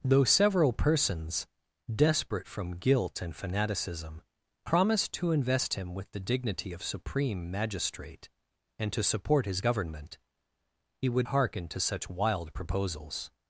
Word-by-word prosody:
Though 135 +1 +6
several 180 - +6
persons, 100 - +1 0.5
desperate 150 - +2
from 90 -4 -7
guilt 130 +7 +2
and 85 -3 -6
fanaticism, 90 -5 -3 0.4
promised 190 +5 +3
to 175 -1 -1
invest 130 -4 +2
him 90 -2 -7
with 95 +2 -9
the 100 - -7
dignity 105 -3 -2
of 85 - -11
supreme 100 -4 -3
magistrate, 100 -1 -4 0.5
and 105 -1 -2
to 105 - -1
support 130 +7 +3
his 95 -2 -2
government, 85 -9 -2 0.8
he 130 - +1
would 125 0 +1
hearken 115 - 0
to - - -7
such - - -1
wild 90 -3 -1
proposals. 85 -5 -4
105 Hz, 135 wpm, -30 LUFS, 90-130 Hz, 0.8 s, Though